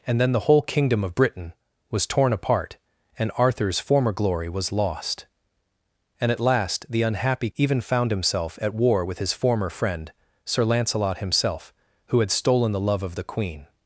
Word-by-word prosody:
And 120 -1 0
then 125 +1 +3
the 120 -3 +1
whole 150 +3 +6
kingdom 130 -8 +1
of 90 -2 -5
Britain 90 -10 0 0.4
was - - 0
torn 135 -4 +3
apart 105 - -1 0.4
and 110 -2 -1
Arthur's 115 -8 +2
former 140 -5 +2
glory 90 -5 -2
was 95 +1 -3
lost; 100 -4 -2 0.9
and 120 0 +1
at 120 - -2
last 120 -6 +1
the 115 -1 0
unhappy 115 +2 -1
Even 140 -2 +2
found 120 +2 0
himself 85 -4 -1
at 105 0 -2
war 115 -6 +2
with 90 0 -7
his 95 -2 -1
former 115 -7 0
friend, 85 -2 -4 0.3
Sir 120 - +1
Lancelot 110 -5 0
himself, 95 -2 0 0.3
who 120 - +2
had 105 -3 0
stolen 120 +1 +3
the 100 - -2
love 100 0 0
of 90 -3 -6
the - - -6
Queen. 85 -10 -6
110 Hz, 180 wpm, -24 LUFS, 95-120 Hz, 0.9 s, whole